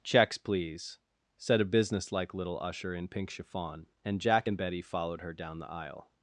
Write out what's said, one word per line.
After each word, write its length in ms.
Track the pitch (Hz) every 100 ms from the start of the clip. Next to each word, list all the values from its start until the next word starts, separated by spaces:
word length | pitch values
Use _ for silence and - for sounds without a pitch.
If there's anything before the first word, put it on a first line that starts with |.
"Checks, 360 | - 123 110 -
please," 580 | - 95 82 78 - - _ _ _ _
said 240 | - 113
a 40 |
businesslike 680 | 101 113 104 104 - 98 90
little 260 | 95 90 87
usher 360 | 87 90 92
in 120 | 87 90
pink 220 | 104 95
chiffon, 560 | - - 95 82 76 - _
and 160 | 107 98
Jack 300 | 110 113 110
and 100 | 98
Betty 240 | 92 90
followed 420 | - 90 85 85
her 100 | 87
down 260 | 82 82 80
the 100 | 80
aisle. 400 | 85 76 - - _